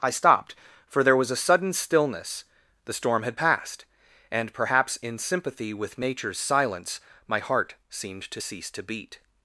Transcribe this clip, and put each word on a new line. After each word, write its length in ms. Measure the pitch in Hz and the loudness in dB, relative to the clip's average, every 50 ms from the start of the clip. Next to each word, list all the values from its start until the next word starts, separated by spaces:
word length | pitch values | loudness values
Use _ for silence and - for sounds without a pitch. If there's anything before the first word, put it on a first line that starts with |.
I 80 | - 131 | 0 -2
stopped, 460 | 123 - - 175 135 98 - - - - - - - - _ | -2 4 6 6 6 6 2 -10 -20 -20 -20 -20 -20 -20 _
for 160 | _ - 139 131 | _ 0 4 6
there 120 | 135 131 | 6 6
was 160 | 131 127 113 | 6 4 2
a 40 | 127 | -2
sudden 380 | - - - 180 180 185 190 170 | -2 4 4 4 6 4 0 -2
stillness. 720 | - - - 165 156 151 139 104 82 85 - - - - _ _ _ _ _ _ _ _ | -4 -2 4 4 4 4 4 -2 -6 -8 -10 -12 -12 -14 _ _ _ _ _ _ _ _
The 80 | - 113 | -10 -8
storm 300 | - - 123 117 110 110 | -2 0 2 2 2 0
had 140 | 123 113 | -2 -4
passed; 500 | - 160 165 139 - - - - - - _ _ _ _ _ _ _ _ _ | 0 2 2 2 2 -2 -12 -14 -16 -18 _ _ _ _ _ _ _ _ _
and, 220 | - 113 113 113 - | -4 -4 -4 -4 -4
perhaps 440 | - 117 - 127 131 131 - - | -4 -2 2 4 2 2 2 -4
in 220 | - - 117 117 113 | -8 -8 -10 -8 -8
sympathy 540 | - - 185 180 - 143 - - 117 107 107 | -4 -4 -4 -2 -2 -6 -8 -6 -6 -6 -4
with 240 | 101 107 98 - | -4 -6 -6 -4
nature's 420 | - 127 131 131 - - 107 92 - | -4 -4 -4 -4 -4 -6 -6 -6 -6
silence, 640 | - - 139 139 139 117 92 87 90 - - - _ - - - _ | -2 0 2 2 2 0 -2 -6 -8 -10 -12 -12 _ -20 -20 -20 _
my 120 | - 107 104 | -4 -4 -4
heart 360 | - - 135 120 98 - - _ _ _ | -2 0 0 0 0 -2 -8 _ _ _
seemed 340 | - - - 98 95 95 - - | -12 -10 -10 -10 -10 -10 -12 -12
to 100 | - 113 | -10 -10
cease 320 | - - 107 90 - - | -10 -10 -10 -12 -12 -12
to 100 | - - | -12 -12
beat. 380 | 92 95 110 110 - _ - - _ _ _ _ | -8 -8 -8 -8 -10 _ -20 -20 _ _ _ _